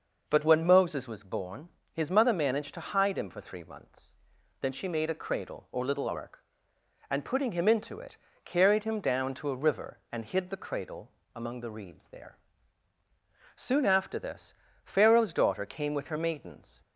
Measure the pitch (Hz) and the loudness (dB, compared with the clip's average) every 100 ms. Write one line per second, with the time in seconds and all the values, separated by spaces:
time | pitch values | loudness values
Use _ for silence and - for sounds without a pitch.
0 | _ _ _ 151 151 160 170 185 180 139 | _ _ _ 2 6 6 8 6 6 -2
1 | 120 110 95 107 90 104 170 _ _ - | -6 -10 -6 -4 -4 -8 -12 _ _ -6
2 | 151 196 233 190 139 135 143 - - 196 | 2 4 4 2 0 0 -4 -10 -4 0
3 | 202 151 98 104 - 90 82 73 - - | 0 -2 -6 -10 -10 -12 -12 -16 -16 -20
4 | - _ _ _ _ _ 135 131 185 160 | -20 _ _ _ _ _ -4 -2 -2 0
5 | 156 156 - 123 87 78 - 120 127 143 | -2 -4 -2 -4 -4 -12 -8 -4 -2 0
6 | 120 82 - - _ _ _ _ _ _ | -2 -4 -8 -18 _ _ _ _ _ _
7 | _ 139 143 254 262 175 185 226 - 95 | _ -4 -2 -2 0 2 2 2 0 -10
8 | - - _ _ - 170 190 208 220 220 | -12 -16 _ _ -4 4 4 4 0 -2
9 | 147 127 131 131 147 131 151 87 82 - | 0 0 -2 -4 -4 0 0 0 -10 -12
10 | _ 117 113 190 185 190 - 113 92 85 | _ -8 -2 -2 -2 -10 -6 -6 -6 -10
11 | 110 _ _ 120 117 123 117 107 95 80 | -14 _ _ -8 -8 -6 -8 -8 -12 -14
12 | - - 60 - _ _ _ _ _ _ | -18 -16 -16 -20 _ _ _ _ _ _
13 | _ _ _ _ - - - 277 247 190 | _ _ _ _ -20 -18 0 2 4 2
14 | - 113 87 82 - - _ _ - - | 0 -6 -6 -8 -14 -18 _ _ -2 4
15 | 220 233 214 151 110 95 101 - 147 147 | 6 6 4 2 2 2 -6 -4 -2 -2
16 | - 160 165 160 - - - - _ | -4 -2 -2 -4 -10 -14 -18 -20 _